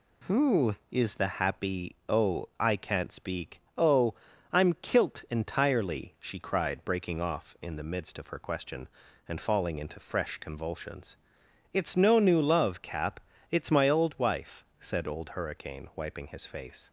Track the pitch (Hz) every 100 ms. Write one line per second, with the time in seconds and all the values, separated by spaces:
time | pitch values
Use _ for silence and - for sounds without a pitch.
0 | _ _ - 214 294 190 117 101 _ 127
1 | 110 - 95 - 95 - 98 95 90 -
2 | - 110 104 82 - _ 113 104 - 98
3 | 90 - - 92 - - _ - 165 135
4 | 120 - - - _ 175 190 165 - 247
5 | 185 - - 117 107 - 143 127 95 80
6 | 78 _ - 95 - 92 78 69 - 90
7 | - 82 87 73 - - 85 76 76 90
8 | - - - 69 - 82 - 65 64 -
9 | - _ - 85 - 104 87 76 78 -
10 | - 104 82 - - 76 80 85 - 85
11 | - - _ _ _ _ _ 190 - 180
12 | 196 233 196 170 147 170 113 87 - 78
13 | 85 - _ _ _ 170 - 147 135 156
14 | 165 - 120 76 67 - _ _ - 90
15 | 78 76 80 - 80 73 73 67 71 -
16 | 78 - 71 69 - 78 64 - -